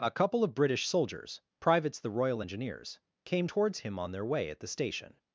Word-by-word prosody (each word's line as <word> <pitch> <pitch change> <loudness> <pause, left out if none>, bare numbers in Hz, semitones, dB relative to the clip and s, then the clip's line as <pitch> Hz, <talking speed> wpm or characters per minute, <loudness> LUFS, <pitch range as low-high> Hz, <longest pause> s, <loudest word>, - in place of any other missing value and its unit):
A 115 - +4
couple 200 - +2
of 205 - +1
British 135 -3 +3
soldiers, - - -1 0.2
privates 165 -2 +4
the 115 - -5
Royal 120 +1 +1
Engineers, 105 +6 -7 0.2
came 175 -1 +1
towards 205 +2 +1
him 100 -4 -7
on 90 0 -5
their 100 +3 -5
way 75 - 0
at 75 - -11
the - - -10
station. - - -4
130 Hz, 200 wpm, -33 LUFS, 105-175 Hz, 0.2 s, A